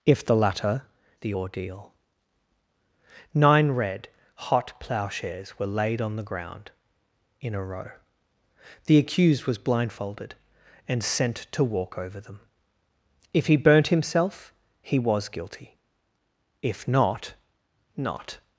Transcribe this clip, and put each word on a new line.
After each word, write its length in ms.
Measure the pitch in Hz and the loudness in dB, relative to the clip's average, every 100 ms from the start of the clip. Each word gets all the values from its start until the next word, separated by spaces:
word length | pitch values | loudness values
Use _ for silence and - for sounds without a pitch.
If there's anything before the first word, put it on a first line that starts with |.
If 200 | - 143 | 4 4
the 100 | - | 4
latter, 520 | 113 104 - 104 123 - _ _ _ | 2 2 0 -2 -4 -8 _ _ _
the 120 | 113 | -6
ordeal. 600 | 98 95 - 92 92 104 _ _ _ _ _ _ _ _ _ _ _ _ - - | -4 -6 -8 -10 -12 -18 _ _ _ _ _ _ _ _ _ _ _ _ -20 -4
Nine 380 | 147 147 151 151 | 4 6 6 4
red 380 | 123 104 98 - _ _ | 0 -2 -6 -14 _ _
hot 380 | - - 127 - - | -16 0 0 0 -16
ploughshares 800 | - 113 101 - 98 90 98 - | -6 -4 -4 -6 -8 -10 -14 -6
were 80 | 101 | -4
laid 340 | 104 110 113 | -2 -2 -2
on 160 | 110 107 | -4 -6
the 60 | |
ground 480 | 101 92 85 85 104 _ _ _ _ _ _ _ | -8 -8 -10 -14 -18 _ _ _ _ _ _ _
in 140 | 123 | -8
a 80 | 101 | -6
row. 280 | 95 92 - - _ _ _ _ _ _ - - | -6 -10 -12 -16 _ _ _ _ _ _ -20 -12
The 120 | - 151 | 4 4
accused 480 | 143 - 175 139 | 6 4 4 4
was 140 | - 113 | 0 -4
blindfolded, 760 | - 120 117 - 101 101 104 - _ _ _ - - | 0 0 0 -4 -8 -8 -14 -16 _ _ _ -18 -4
and 160 | 123 | -4
sent 440 | - - 123 110 - | -2 0 -2 -2 -8
to 120 | - | -2
walk 340 | 131 101 92 - | 0 0 -4 -8
over 240 | 92 101 | -10 -12
them. 180 | - 104 _ _ _ _ _ _ _ _ _ | -16 -20 _ _ _ _ _ _ _ _ _
If 140 | 170 - | -2 4
he 100 | 151 | 4
burnt 320 | 156 151 147 | 8 6 6
himself 640 | 165 - 170 185 - - _ _ _ | 0 2 0 -2 -6 -20 _ _ _
he 180 | - 139 | -4 -2
was 300 | 117 104 101 | 2 0 -2
guilty; 480 | 90 85 - - _ _ _ _ _ _ _ _ _ | -10 -12 -14 -20 _ _ _ _ _ _ _ _ _
if 240 | 123 - - | -6 -6 0
not, 480 | 131 101 - - - _ _ _ _ _ - | 2 2 0 -12 -18 _ _ _ _ _ -6
not. 420 | 127 - - - _ | -6 -6 -12 -18 _